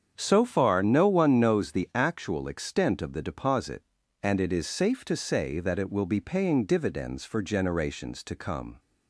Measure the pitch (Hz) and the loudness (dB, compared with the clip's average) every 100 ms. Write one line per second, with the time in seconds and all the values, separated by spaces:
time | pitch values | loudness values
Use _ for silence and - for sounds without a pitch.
0 | _ - - 196 240 - 120 92 101 139 | _ -10 2 4 4 2 4 4 4 4
1 | 202 180 151 123 117 107 95 95 87 117 | 4 4 4 6 6 4 0 -4 -2 -2
2 | 147 - - 78 69 69 - - 175 95 | -2 -4 -6 -6 -6 -10 -4 0 2 0
3 | 76 73 - - 135 131 - 57 _ _ | -4 -6 -8 -4 -2 -2 -4 -12 _ _
4 | _ _ 101 98 90 90 80 - 190 262 | _ _ -2 0 2 0 -2 -2 0 0
5 | - 165 - 131 69 76 90 90 95 101 | -4 -6 -2 -2 -2 -4 -2 -2 -2 -2
6 | 92 101 - 185 190 143 101 180 127 73 | 0 -2 -2 -2 2 2 2 0 0 -4
7 | 64 65 - 110 92 104 92 85 73 - | -6 -8 -6 -6 -2 0 0 0 -2 -4
8 | 65 64 - 87 - 73 58 58 _ _ | -10 -12 -12 -10 -6 -6 -8 -16 _ _